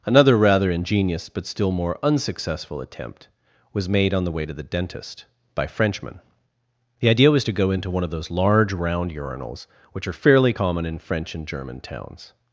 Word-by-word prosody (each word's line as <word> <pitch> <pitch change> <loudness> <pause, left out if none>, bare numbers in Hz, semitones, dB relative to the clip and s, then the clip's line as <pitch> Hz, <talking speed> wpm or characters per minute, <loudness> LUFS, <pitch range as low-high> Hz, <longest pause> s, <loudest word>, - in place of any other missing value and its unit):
Another 135 +3 +7
rather 100 -3 +4
ingenious 90 0 -1
but - - -8
still 95 -2 -2
more 85 -1 -3
unsuccessful 145 -1 -2
attempt - - -13 0.4
was 100 -3 -4
made 100 0 +2
on 95 -1 0
the 85 - -3
way 80 -1 -4
to 80 - -10
the 75 +2 -10
dentist 90 +6 -8 0.3
by - - -3
Frenchmen. 105 -2 -3 0.8
The 120 - +4
idea 130 +6 +7
was 140 -4 +3
to - - -1
go 95 -2 0
into 95 0 -3
one 90 0 -2
of 90 - -4
those 80 +1 -8
large 100 +3 +3
round 85 -1 -3
urinals 70 -4 -10 0.2
which - - -8
are - - -4
fairly 130 -4 +5
common 90 -6 -2
in 80 0 -6
French 80 -1 -6
and 80 -2 -9
German 65 -5 -9
towns. - - -14
90 Hz, 185 wpm, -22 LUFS, 85-105 Hz, 0.8 s, Another